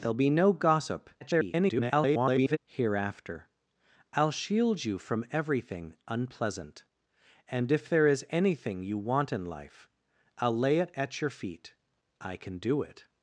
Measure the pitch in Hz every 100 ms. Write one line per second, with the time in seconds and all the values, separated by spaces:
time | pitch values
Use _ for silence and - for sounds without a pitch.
0 | 117 113 139 156 196 160 165 156 - 87
1 | - _ - 165 98 165 135 123 120 143
2 | 147 143 131 131 131 156 _ - 113 101
3 | 101 - - 82 - _ _ _ _ _
4 | _ - 156 147 - 214 240 185 117 95
5 | - 113 120 156 156 131 - 90 82 -
6 | - 117 127 - 110 92 76 - _ _
7 | _ _ _ _ - 127 123 151 - 165
8 | 151 135 - 165 196 160 120 92 95 104
9 | 104 135 139 120 87 78 73 - - _
10 | _ _ _ - 120 117 131 160 175 -
11 | 135 - 147 - 101 82 - _ _ _
12 | _ _ 95 92 98 90 107 143 - -
13 | _ _